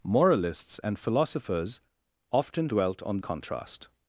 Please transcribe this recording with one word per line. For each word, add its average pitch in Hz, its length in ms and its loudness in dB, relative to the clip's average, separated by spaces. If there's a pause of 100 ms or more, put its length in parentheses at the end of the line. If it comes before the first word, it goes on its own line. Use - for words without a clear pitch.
Moralists 104 800 4
and 104 140 -2
philosophers 113 800 -2 (520)
often 147 380 0
dwelt 95 340 0
on 101 200 -2
contrast. - 720 -8 (200)